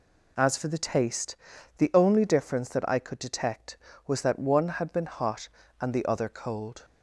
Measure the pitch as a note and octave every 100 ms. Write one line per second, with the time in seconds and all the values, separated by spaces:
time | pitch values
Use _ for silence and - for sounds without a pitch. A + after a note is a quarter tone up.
0 | _ _ _ - C3+ - D#3 D#3+ - D3
1 | A#2+ - - - - - - _ D3+ F3+
2 | F#3 G#3+ G#3 D3+ - B2+ B2 - - B2+
3 | - C3 B2+ - B2 - - - - -
4 | - C3+ C3 - C3+ C#3+ E3+ - E3 F3
5 | E3 - A#2 G#2+ - _ _ _ B2+ B2
6 | - A2+ A2+ - B2+ G#2+ G#2+ A#2 - _